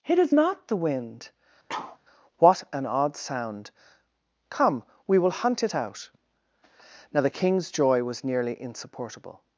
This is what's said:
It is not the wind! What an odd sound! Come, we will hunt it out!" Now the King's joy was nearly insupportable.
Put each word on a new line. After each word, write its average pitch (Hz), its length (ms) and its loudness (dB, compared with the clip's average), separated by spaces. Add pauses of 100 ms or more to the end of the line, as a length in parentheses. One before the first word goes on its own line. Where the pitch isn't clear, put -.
It 339 100 4
is 349 160 4
not 311 360 2
the 214 100 -2
wind! 127 540 -4 (1080)
What 175 260 6 (100)
an 135 120 -4
odd 139 300 -2
sound! 113 540 -8 (800)
Come, 175 340 0 (240)
we 190 100 4
will 180 120 4
hunt 240 340 -2
it 202 120 -4
out!" 113 340 -6 (1000)
Now 147 100 2
the 135 80 2
King's 185 400 0
joy 131 340 2
was 120 200 -6
nearly 123 360 -2
insupportable. 117 840 -14 (140)